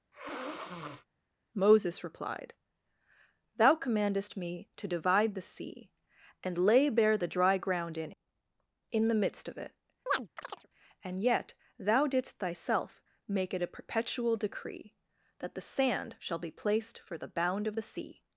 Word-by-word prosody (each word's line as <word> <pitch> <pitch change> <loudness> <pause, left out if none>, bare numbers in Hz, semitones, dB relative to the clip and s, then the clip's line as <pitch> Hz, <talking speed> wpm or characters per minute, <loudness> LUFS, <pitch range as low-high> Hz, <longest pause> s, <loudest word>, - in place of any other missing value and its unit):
Moses 200 -3 +5
replied: 475 -2 -8 1.0
"Thou - - +8
commandest 210 -9 -1
me 175 +1 -7
to 200 - -6
divide 185 +5 +3
the 190 - -5
sea, - - -4 0.5
and 180 -2 -4
lay 240 +10 +6
bare 215 -2 +5
the 175 -4 -1
dry 185 +2 +3
ground 170 -3 -2
in 160 -1 -6 0.8
in 225 0 +3
the 225 -2 +3
midst - - -1
of - - -9
it, - - -9 1.3
and 185 -1 -6
yet 240 +3 +1 0.2
Thou 225 +9 +4
didst 260 -2 -1
Thyself 175 -3 -2 0.2
make 190 -2 -2
it 180 - -2
a 175 - -4
perpetual 230 0 -1
decree, 210 -2 -7 0.4
that - - -8
the - - -6
sand 265 -6 0
shall 170 - -4
be 170 -1 -7
placed 220 +5 -1
for 170 - -10
the - - -10
bound 180 +5 -1
of 215 +1 -3
the 225 - -1
sea." 220 - -6
205 Hz, 140 wpm, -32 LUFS, 180-225 Hz, 1.3 s, Thou